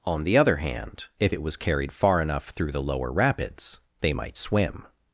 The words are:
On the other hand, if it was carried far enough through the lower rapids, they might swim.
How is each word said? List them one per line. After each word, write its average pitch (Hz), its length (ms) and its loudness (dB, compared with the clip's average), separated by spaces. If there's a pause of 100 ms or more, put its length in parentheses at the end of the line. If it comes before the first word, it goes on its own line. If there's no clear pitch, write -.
On 78 200 0
the 90 120 2
other 131 200 6
hand, 69 540 -8 (100)
if 101 160 2
it 73 100 -4
was 76 140 0
carried 71 340 0
far 92 300 2
enough 76 300 -2
through 76 200 -2
the 69 120 -2
lower 65 280 -2
rapids, - 680 -2 (180)
they 76 140 2
might - 280 -4
swim. - 480 0 (280)